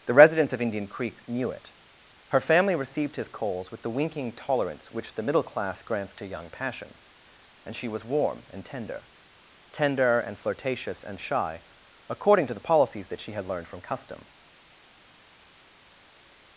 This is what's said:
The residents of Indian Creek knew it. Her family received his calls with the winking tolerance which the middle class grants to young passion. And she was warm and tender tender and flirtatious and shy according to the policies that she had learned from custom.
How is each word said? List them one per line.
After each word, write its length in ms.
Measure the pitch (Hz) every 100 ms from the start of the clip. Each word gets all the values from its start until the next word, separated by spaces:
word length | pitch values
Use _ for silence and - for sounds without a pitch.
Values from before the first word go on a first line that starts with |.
| -
The 80 |
residents 360 | 123 156 160 143
of 100 | 117
Indian 260 | 120 104 101
Creek 420 | - 120 90 -
knew 220 | 120 117
it. 220 | - - - - - - - -
Her 120 | 135
family 340 | - 160 196
received 420 | 165 135 - 147 131
his 100 | 110
calls 420 | - 107 90 95
with 140 | 113
the 60 | 117
winking 440 | 120 156 156 123
tolerance 560 | - - 131 90 73 -
which 240 | 113 -
the 80 | -
middle 220 | 110 151
class 400 | - 120 98 92
grants 320 | - 107 98
to 100 | -
young 240 | 98 87 85
passion. 460 | - 131 117 - - - - - - - -
And 100 | -
she 120 | 110 120
was 160 | 107
warm 400 | 113 147 113 58 -
and 160 | 98
tender 400 | - 135 107 58 - - - - - - -
tender 480 | - 143 135 123 120
and 160 | 104 101
flirtatious 680 | 107 98 135 127 - 90
and 160 | - 98
shy 420 | - 135 87 80 - - - - -
according 380 | 123 202 202 127
to 80 | 104
the 40 |
policies 480 | - 160 127 107 92
that 100 | 90
she 140 | -
had 120 | 107 95
learned 220 | 90 82
from 140 | 90
custom. 440 | - 131 - - - - - - - - - - - - - - - - - - - - - - - - -